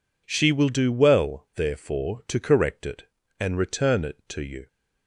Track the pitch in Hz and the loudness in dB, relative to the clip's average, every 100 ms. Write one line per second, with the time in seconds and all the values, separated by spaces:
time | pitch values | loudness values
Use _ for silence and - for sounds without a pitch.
0 | _ _ - - 156 143 143 131 127 120 | _ _ -8 0 2 2 0 2 -2 4
1 | 143 123 71 67 _ - 78 69 - 71 | 6 6 2 -6 _ -4 -4 -4 -6 -6
2 | 67 113 - 120 - 139 76 - 71 - | -4 -8 -6 -8 2 2 2 -4 -12 -12
3 | _ _ _ _ 95 90 92 - 139 117 | _ _ _ _ -4 -2 -2 0 0 0
4 | 76 - _ - 71 67 - _ _ _ | -2 -10 _ -10 -10 -10 -16 _ _ _